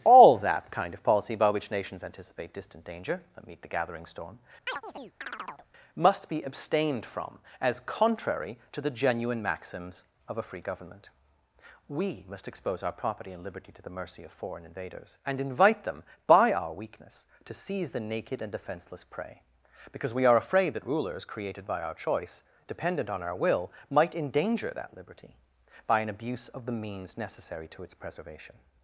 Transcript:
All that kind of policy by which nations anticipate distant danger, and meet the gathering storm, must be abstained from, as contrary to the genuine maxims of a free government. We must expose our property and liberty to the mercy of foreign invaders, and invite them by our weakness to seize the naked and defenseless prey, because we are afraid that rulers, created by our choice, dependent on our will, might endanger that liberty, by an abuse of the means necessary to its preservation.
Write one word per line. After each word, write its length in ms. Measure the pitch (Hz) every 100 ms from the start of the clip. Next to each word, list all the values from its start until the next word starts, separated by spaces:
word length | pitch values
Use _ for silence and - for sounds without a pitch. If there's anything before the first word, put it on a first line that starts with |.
All 360 | 208 254 202 113
that 320 | 101 80 -
kind 240 | - 87
of 80 | 87
policy 320 | - 107 -
by 160 | 107 107
which 180 | 104 -
nations 340 | 101 95 92
anticipate 500 | 92 - 90 - 85
distant 300 | 98 - 82
danger, 380 | 87 85 92 180 -
and 100 | -
meet 160 | - 85
the 60 | -
gathering 400 | 85 85 80 82
storm, 320 | - 85 120 _ - - 277 453 311 220 _ 277 240 190 143 - - -
must 340 | - 175 196 -
be 140 | 156
abstained 640 | 135 - - 156 156 123 -
from, 320 | - - - - -
as 220 | 131 117
contrary 800 | - - 226 220 - 80 82 120 _
to 100 | -
the 80 | 143
genuine 500 | 117 131 117 117 117
maxims 640 | 98 82 - 92 90 - _ _ -
of 80 | 110
a 60 |
free 180 | - 92
government. 480 | 92 92 87 98 - _ _ _ _ _ - - -
We 380 | 143 196 107 90
must 200 | 95 -
expose 340 | - 107 92
our 100 | 90
property 400 | - 117 104 95
and 100 | 90
liberty 300 | 92 90 -
to 100 | -
the 120 | 101
mercy 300 | 90 90 -
of 80 | 85
foreign 340 | - 98 85 85
invaders, 500 | 82 92 87 - -
and 160 | - 135
invite 440 | 135 127 196 220
them 180 | - 76 - - -
by 260 | 175 233
our 220 | 101 82
weakness 520 | 82 110 - 110 - - - -
to 80 |
seize 380 | - - 196 165
the 80 | 123
naked 420 | 107 110 107 127
and 100 | 107
defenseless 520 | 101 - 87 - 87
prey, 360 | - - - - _ _ _ - -
because 200 | 107 131
we 140 | 120 127
are 100 | 117
afraid 380 | - 190 180
that 140 | 110 -
rulers, 380 | 156 98 80
created 400 | - - 101 95
by 160 | 98 90
our 140 | 82
choice, 480 | - - 113 90 - _ _ -
dependent 420 | - 170 170 104
on 140 | 95
our 140 | 87 92
will, 340 | 175 110 90 - -
might 280 | 143 170 170
endanger 560 | 143 143 196 233 98
that 220 | - - -
liberty, 400 | 92 - - - _ _ _ - -
by 140 | 110
an 80 | 110
abuse 400 | 104 117 123 -
of 180 | 135 120
the 60 |
means 440 | 117 107 98 95 -
necessary 520 | 104 - - 82 80
to 160 | -
its 100 | 90
preservation. 640 | - 87 85 80 78 - - _ _